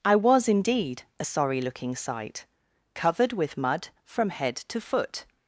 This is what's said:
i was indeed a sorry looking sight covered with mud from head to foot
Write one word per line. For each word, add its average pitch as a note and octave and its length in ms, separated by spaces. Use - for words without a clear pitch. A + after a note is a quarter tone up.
i G3+ 120
was A#3 340
indeed G3+ 540
a D3+ 60
sorry C3+ 380
looking B2+ 320
sight A2+ 520
covered A#3+ 400
with E3+ 240
mud C#3 320
from A3 240
head C3 260
to A#3 100
foot - 460